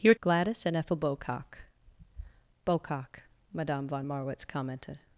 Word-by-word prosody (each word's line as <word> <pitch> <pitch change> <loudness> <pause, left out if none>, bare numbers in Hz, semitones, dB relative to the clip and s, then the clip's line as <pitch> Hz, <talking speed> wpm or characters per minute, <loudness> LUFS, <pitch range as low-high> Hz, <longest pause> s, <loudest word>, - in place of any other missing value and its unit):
Your 225 +1 +12
Gladys 175 +6 +4
and 170 -1 +3
Ethel 165 +2 +1
Bocock." 140 -5 -3 1.0
"Bocock," 150 -6 -1 0.3
Madame 145 -3 -1
von 140 -1 -3
Marwitz 135 -1 -4
commented. 130 0 -6
145 Hz, 115 wpm, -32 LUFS, 135-170 Hz, 1.0 s, Your